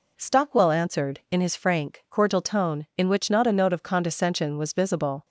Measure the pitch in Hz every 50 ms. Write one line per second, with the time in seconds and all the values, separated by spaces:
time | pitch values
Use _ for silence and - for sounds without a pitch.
0 | _ _ _ _ - - - 262 294 285 - 233 185 165 151 165 170 170 - 151
1 | 143 139 139 - _ _ 180 180 180 175 - - - 190 175 160 147 143 - -
2 | _ _ - - 208 202 - 185 170 - - 208 185 165 151 147 151 _ _ -
3 | 185 185 196 202 - - 208 214 240 240 208 190 190 190 180 165 - - 196 180
4 | 175 170 - - 185 175 175 - 160 147 147 147 151 151 - - 185 190 196 156
5 | 151 143 135 139 - _